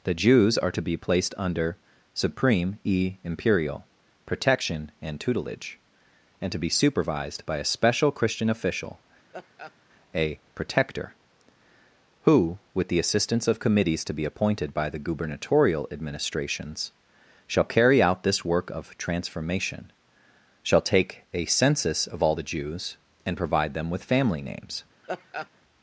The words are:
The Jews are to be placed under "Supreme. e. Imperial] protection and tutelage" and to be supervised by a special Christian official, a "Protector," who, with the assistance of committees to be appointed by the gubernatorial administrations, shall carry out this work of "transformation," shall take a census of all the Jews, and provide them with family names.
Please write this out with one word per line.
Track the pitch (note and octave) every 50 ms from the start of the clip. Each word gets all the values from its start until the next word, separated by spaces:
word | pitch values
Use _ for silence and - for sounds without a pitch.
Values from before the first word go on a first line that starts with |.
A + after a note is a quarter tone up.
| _
The | F#2+ F2
Jews | D#2+ F2 A2+ C3 B2+ G2 G#2+ A2+
are | - - F2+
to | - -
be | D#2+ F2 E2
placed | D#2+ - - F2+ F2+ F2+ - -
under | - G2 F2+ E2+ E2 E2 E2 - _ _ _ _ _ _ _ _
"Supreme. | - - F2+ - - - C3 A2+ F2+ F2 F#2 G#2 - _
e. | G#2+ F#2+ F#2 F#2 F#2 F#2+ - -
Imperial] | E2+ E2+ - - A#2 G#2+ F2+ D#2 C#2+ C#2 - - _ _ _ _ _ _ _ _
protection | - F#2 - - C3+ C3 - - - E2+ D#2 D2+ D2+ _ _
and | - D#2+ D2+ D2
tutelage" | - B2 B2 G2+ D2 - - - - - - _ _ _ _ _ _ _ _ _ _ _ _ _
and | - F#2
to | -
be | E2 E2+ E2
supervised | - - - D3 - G2 D#2+ E2 D#2 D2 C#2+ D2 - - -
by | - D#2
a | D2 C#2+
special | - - - - A#2 A#2+ - D#3 D3
Christian | C#3 - A#2+ A2 - - A2+ A2
official, | A2+ - - A2 - - - - - - _ _ _ _ _ _ - - - _ _ - D3+ D#3 _ _ _ _ _ _ _ _ -
a | E2+ D#2+ D#2 D2 - _ _ _
"Protector," | - D#2 - - C#3+ B2+ - - - - - - _ _ _ _ _ _ _ _ _ _ _ _ _ _ _ _ _ _ _ _ _
who, | _ D#3 D#3+ B2 F2 E2 F2 - _ _ _
with | F#2+ F2 -
the | F2+ E2
assistance | D#2 - - G#2 - - A#2 A#2 -
of | A#2 A2 -
committees | - A#2+ G#2 G#2 G2 - D#3+ - -
to | - E2
be | D2 D2+
appointed | D2 _ - G#2+ G#2 G#2+ - E2 D2
by | - D#2 D2+ D2+
the | D2+ D2+
gubernatorial | C#2+ F2 E2 C#2+ E2 D#2 D2 C#2+ - - C#3 D3 D3 G#2 D#2+ D2+ C2 -
administrations, | - D2 D#2 D2+ D2 D2 - - - D#2+ C#2+ C#2+ - - - D2+ D#2 - - - _ _ _ _ _ _ _ _ _ _ _
shall | - - F#2 E2
carry | - - A2+ A#2 B2+ C#3 B2+
out | F#2+ F2 F#2 -
this | - G2 G2 - -
work | F2 E2+ F2 - -
of | - D#2+ E2 - -
"transformation," | - - - E2+ E2+ - - - E2+ D#2+ D#2+ F2+ F#2+ - - - - - - _ _ _ _ _ _ _ _ _ _ _ _ _ _
shall | _ - G2 E2
take | - - - F#2+ F2+ - - - _ _ -
a | F2 E2
census | - - - B2+ C#3 D3+ - - E2 D#2 - -
of | - - D#2+
all | E2+ D#2 D#2+
the | E2 D2+
Jews, | - - D#2 C#2+ D2 D#2+ F2+ - - - _ _ _ _ _ _
and | F#2 F2
provide | D#2 F2+ D2+ E2 D#2 D2+ D2+ C#2+
them | D#2+ D#2 E2
with | E2+ F#2+ -
family | - B2+ C3 C#3 A2+ E2+ D2
names. | C#2 B1+ G1+ - - - - - - _ _ _ _ - F3+ - _ _ - D3 D#3 _ _ _ _ _ _ _